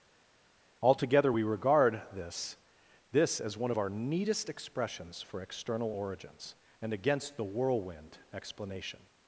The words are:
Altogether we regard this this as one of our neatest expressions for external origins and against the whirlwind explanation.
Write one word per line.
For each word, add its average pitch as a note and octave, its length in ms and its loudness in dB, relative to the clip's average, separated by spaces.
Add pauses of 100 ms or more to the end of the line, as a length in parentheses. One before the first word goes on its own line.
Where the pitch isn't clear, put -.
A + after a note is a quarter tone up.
(800)
Altogether C3+ 500 6
we A2+ 140 4
regard A2 580 4 (120)
this F2 440 -8 (560)
this D3 260 4
as G#2+ 180 -4
one A#2+ 140 -2
of A#2 80 0
our G2 140 0
neatest D#3+ 580 -2
expressions G#2 720 -6
for - 200 -8
external A2+ 500 -2
origins G2 680 -8 (260)
and A2 120 -2
against C3+ 420 0
the A2+ 80 -4
whirlwind G2 720 -2 (140)
explanation. G2 680 -10 (280)